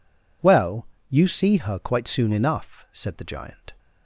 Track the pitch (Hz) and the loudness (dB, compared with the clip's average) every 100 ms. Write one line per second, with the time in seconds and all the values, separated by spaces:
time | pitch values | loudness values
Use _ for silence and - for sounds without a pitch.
0 | _ _ _ _ 175 165 87 110 - _ | _ _ _ _ 4 4 2 -6 -12 _
1 | _ 131 180 - 196 202 101 95 - 123 | _ 2 2 2 2 0 -2 -8 -2 -4
2 | 120 - 113 107 135 131 - - _ - | -2 -2 0 0 0 -2 -8 -20 _ -10
3 | 107 - - 73 73 - - - _ _ | -8 -8 -12 -12 -14 -18 -20 -20 _ _